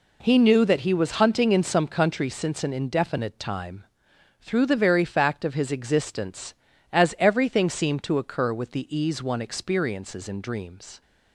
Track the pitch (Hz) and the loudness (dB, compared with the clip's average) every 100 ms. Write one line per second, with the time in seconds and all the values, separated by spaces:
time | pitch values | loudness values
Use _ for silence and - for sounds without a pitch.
0 | _ _ 220 254 226 226 208 170 170 180 | _ _ 2 6 8 6 4 2 2 0
1 | 160 - 220 226 233 190 175 175 156 - | 0 2 2 4 2 2 2 0 0 0
2 | 160 - 135 - 156 151 143 131 135 160 | 0 0 -6 -4 -6 -4 -6 -4 -2 -2
3 | 165 131 110 _ - 98 90 95 _ _ | -2 -2 -6 _ -8 -8 -8 -14 _ _
4 | _ _ _ _ - 226 262 262 202 175 | _ _ _ _ -2 0 2 2 2 2
5 | 170 - 143 147 156 139 131 139 120 151 | 2 2 0 0 -4 -2 -4 -4 0 -2
6 | - - 95 - - _ _ _ _ 160 | 0 -8 -8 -10 -18 _ _ _ _ 2
7 | 175 - 190 214 254 220 180 - 156 143 | 2 4 2 4 0 0 0 0 -2 -2
8 | - 147 131 - 123 113 123 135 127 151 | -2 -2 -2 -4 -2 -2 -6 -8 -6 -4
9 | 156 135 127 120 113 - - 190 143 95 | -2 -4 -4 -4 -6 -10 -4 -2 -2 -4
10 | 95 92 92 98 107 113 90 95 - - | -8 -12 -8 -8 -6 -8 -8 -16 -20 -20
11 | _ _ _ | _ _ _